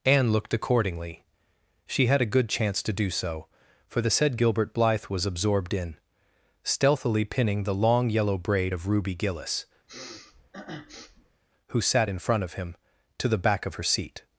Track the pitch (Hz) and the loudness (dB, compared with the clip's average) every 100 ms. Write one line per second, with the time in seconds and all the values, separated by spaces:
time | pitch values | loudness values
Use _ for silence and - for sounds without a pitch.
0 | 131 139 120 107 - 110 - 123 101 82 | 4 4 4 2 2 -4 2 2 2 -4
1 | 85 85 _ _ _ _ _ _ - - | -8 -12 _ _ _ _ _ _ -8 0
2 | 120 135 113 127 120 - 107 98 - 101 | 2 2 2 0 0 -2 -2 -2 -4 -2
3 | 101 - 90 80 - _ _ _ _ 123 | -2 -2 -6 -6 -12 _ _ _ _ -2
4 | 110 - 151 117 117 110 104 - 113 110 | 0 2 0 2 2 2 -2 2 2 2
5 | - 95 98 87 104 101 90 98 87 78 | -2 -4 -2 0 2 0 0 -4 -4 -10
6 | _ _ _ _ _ _ - - 139 151 | _ _ _ _ _ _ -6 2 4 4
7 | 120 107 107 - 113 101 101 98 110 120 | 2 0 0 0 2 0 0 2 4 4
8 | 123 107 104 98 85 101 92 92 90 104 | 2 2 2 0 0 0 0 -2 0 0
9 | 95 87 101 82 69 - - _ _ - | 0 -2 -2 -4 -6 -8 -10 _ _ -16
10 | - 113 - - _ 196 - 151 - - | -16 -16 -20 -20 _ -16 -12 -14 -14 -20
11 | - - _ _ _ _ _ 120 - 123 | -20 -20 _ _ _ _ _ -2 0 0
12 | 107 92 - 113 90 - 87 - _ _ | 0 -2 0 0 0 -6 -8 -10 _ _
13 | _ - 123 107 107 101 - - 87 - | _ -4 0 2 2 2 -2 -6 -4 -4
14 | 87 - _ | -4 -12 _